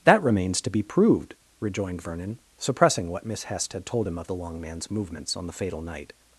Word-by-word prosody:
"That 220 - +10
remains 95 -7 +3
to - - -3
be 110 - +1
proved," 105 - +4 0.2
rejoined 95 -4 -3
Vernon, 90 +7 -8 0.2
suppressing 85 - +4
what 85 +5 -7
Miss 110 -2 -5
Hest - - -3
had - - -8
told 115 -4 -1
him 85 -2 -4
of 85 - -9
the 95 - -5
long 85 -2 -8
man's 80 +2 -8
movements 90 -9 -3
on 85 - -8
the 85 - -9
fatal 90 -5 -5
night. 80 -3 -10
90 Hz, 215 wpm, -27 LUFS, 85-105 Hz, 0.2 s, That